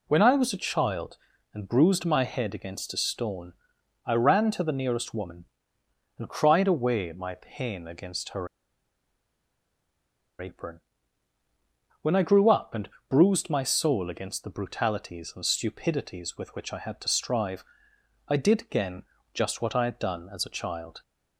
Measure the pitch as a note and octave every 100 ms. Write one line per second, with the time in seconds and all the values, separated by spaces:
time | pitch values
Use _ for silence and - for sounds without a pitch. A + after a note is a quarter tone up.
0 | _ D3+ A3 C#4 B3+ F#3+ - - A#2+ F#2
1 | E2 - _ _ _ G#2+ F#2+ A#2+ F3 F#3
2 | E3+ D3 B2 - G#2+ G2+ G2 F#2+ - -
3 | - - A#2 F#2 F2 - _ _ _ _
4 | - A#2 B2+ F#3+ A3+ - D#3+ C3+ C3 A#2+
5 | - G#2+ F2+ F2 F2 _ _ _ _ _
6 | _ - A2 - D3+ E3+ G3 D#3+ B2 A#2
7 | F2 E2+ F#2 F2+ - - B2+ F#2+ E2 F2
8 | F#2 F2+ - G2+ F2+ _ _ _ _ _
9 | _ _ _ _ _ _ _ _ _ _
10 | _ _ _ - F#2 - E2+ E2 _ _
11 | _ _ _ _ _ _ _ _ _ _
12 | D3+ F#3 F3 G3+ G#3+ G#3 - A2 G2 -
13 | _ C3+ G3 F#3+ - C#3+ C3 - D#3+ A#2
14 | F2+ F2 F#2+ - G#2 - G2 - A#2 G#2
15 | - F2 - - - - A2 - - D3+
16 | - F2+ F2 - - - - F#2 - G#2
17 | - - - A#2+ G2 F#2+ - _ _ _
18 | _ _ - C#3+ F#3+ A3 - A2+ F#2+ F#2
19 | - _ _ - G#2+ - A#2 B2+ A#2+ A#2
20 | G2+ F2 F2+ G2 - - G2+ E2 E2 -
21 | _ _ _